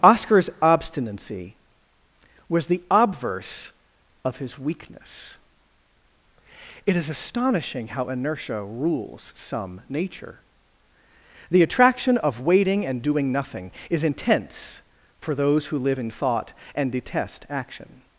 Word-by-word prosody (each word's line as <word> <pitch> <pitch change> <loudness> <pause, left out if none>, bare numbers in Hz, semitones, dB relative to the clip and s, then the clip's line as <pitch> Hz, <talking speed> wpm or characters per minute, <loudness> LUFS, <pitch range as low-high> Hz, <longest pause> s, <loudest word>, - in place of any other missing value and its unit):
Oscar's 210 -4 +8
obstinacy 125 - +1 0.9
was 170 -1 +1
the 175 0 +1
obverse 210 -2 +2 0.5
of 130 - -2
his 125 -3 -9
weakness. 145 +5 -8 1.5
It 200 - +3
is 170 -3 -1
astonishing 155 - -1
how 125 +3 -4
inertia 130 -4 -4
rules 120 +12 -4
some 90 0 -7
nature. 165 +7 -6 1.1
The 180 +1 +7
attraction 250 +7 +6
of 145 - -1
waiting 190 +7 +4
and 130 -2 -3
doing 150 -1 +1
nothing 125 -9 -4 0.2
is 165 -2 0
intense 150 -4 0 0.4
for 150 - -3
those 145 +1 +2
who 150 - -2
live 135 0 0
in 115 -3 -4
thought 120 +1 -2 0.2
and 135 -4 -1
detest 125 -1 -4
action. - - -8
145 Hz, 110 wpm, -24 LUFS, 125-175 Hz, 1.5 s, Oscar's